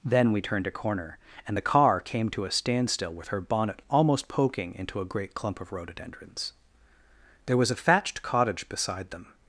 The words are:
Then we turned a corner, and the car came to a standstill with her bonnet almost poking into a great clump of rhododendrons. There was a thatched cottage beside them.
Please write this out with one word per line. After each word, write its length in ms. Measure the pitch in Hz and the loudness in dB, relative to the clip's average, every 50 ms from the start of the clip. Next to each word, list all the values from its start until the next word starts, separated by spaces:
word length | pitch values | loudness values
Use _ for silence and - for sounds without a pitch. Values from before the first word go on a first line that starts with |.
| - | 0
Then 280 | 131 120 127 120 117 | 2 4 4 4 4
we 100 | 107 104 | 2 0
turned 260 | 98 - 107 101 92 | -2 -2 -4 -2 -2
a 40 | 95 | -4
corner, 460 | - - - 110 104 95 85 80 - _ _ - - - _ | -6 -4 -4 -4 -4 -4 -6 -10 -16 _ _ -20 -20 -16 _
and 100 | - 104 | -4 -4
the 60 | 101 | -2
car 380 | - - - 139 147 123 98 90 | -2 4 6 6 8 8 6 4
came 300 | - - - 117 113 107 | -2 -4 -2 -2 -2 -2
to 160 | - - 98 | -2 -4 -4
a 60 | 90 | -2
standstill 640 | - - - 127 123 123 123 117 - - 95 85 82 | -4 -2 0 0 0 0 0 0 -2 -4 -4 -6 -6
with 160 | 85 85 - | -10 -8 -6
her 120 | 104 98 | -6 -6
bonnet 400 | 90 - 113 110 110 104 - - _ _ | -2 -2 0 0 0 -2 -4 -8 _ _
almost 380 | 139 147 156 156 147 135 - | 4 4 6 6 4 2 -2
poking 460 | _ - - 139 127 - - 90 87 - | _ 0 0 0 2 0 -4 -8 -8 -8
into 240 | - 95 - - 104 | -10 -10 -6 -6 -6
a 60 | 95 | -6
great 280 | 92 - 107 98 - _ | -4 -6 -6 -6 -6 _
clump 260 | - - 107 95 - | -6 -6 -6 -6 -6
of 120 | 95 - | -10 -10
rhododendrons. 840 | 101 90 85 85 85 - - 85 82 - - - - - - - _ _ _ _ _ _ _ _ _ _ _ _ _ _ - _ _ _ _ | -10 -10 -10 -10 -12 -14 -14 -14 -14 -16 -20 -14 -10 -10 -10 -10 _ _ _ _ _ _ _ _ _ _ _ _ _ _ -20 _ _ _ _
There 120 | - 127 | 2 2
was 140 | 123 123 110 | 4 4 2
a 40 | 123 | 0
thatched 460 | - - - 170 196 - - - - | 0 4 6 6 6 4 -2 -10 -8
cottage 480 | - - - 120 123 113 92 - - _ | -6 0 2 2 2 2 0 -4 -8 _
beside 400 | - - - - 92 92 95 92 | -6 -6 -4 -6 -6 -8 -8 -10
them. 240 | 90 87 87 - - _ _ | -12 -14 -14 -20 -20 _ _